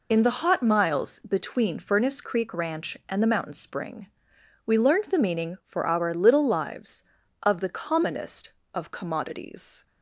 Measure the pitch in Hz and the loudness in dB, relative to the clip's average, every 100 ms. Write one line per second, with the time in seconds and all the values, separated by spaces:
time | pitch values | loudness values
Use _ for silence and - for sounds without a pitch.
0 | _ 220 233 233 339 370 233 214 175 143 | _ 4 4 2 2 2 4 4 4 0
1 | - - - 190 - - 214 156 - 208 | -4 -10 -4 -2 -2 0 0 -2 0 2
2 | 254 277 - 233 226 170 165 156 - - | 2 -2 -4 -2 -2 -4 -4 -6 -8 -10
3 | - 196 226 208 - - - 143 - - | -6 0 2 2 -2 -6 -6 -6 -8 -12
4 | - _ _ _ _ _ - 220 247 359 | -18 _ _ _ _ _ 0 4 4 4
5 | 415 359 202 165 165 185 _ 180 156 170 | 2 0 2 0 -4 -10 _ -4 -2 0
6 | 170 170 202 285 285 170 151 - - - | 0 6 6 6 2 0 -2 -8 -10 -12
7 | _ _ _ _ 208 180 185 - - 320 | _ _ _ _ 0 0 -4 -8 -2 0
8 | 247 139 85 - - _ _ 180 156 - | 0 -4 -8 -8 -10 _ _ -8 -8 -10
9 | 175 160 - - - - - - _ _ | -4 -4 -4 -8 -12 -14 -12 -12 _ _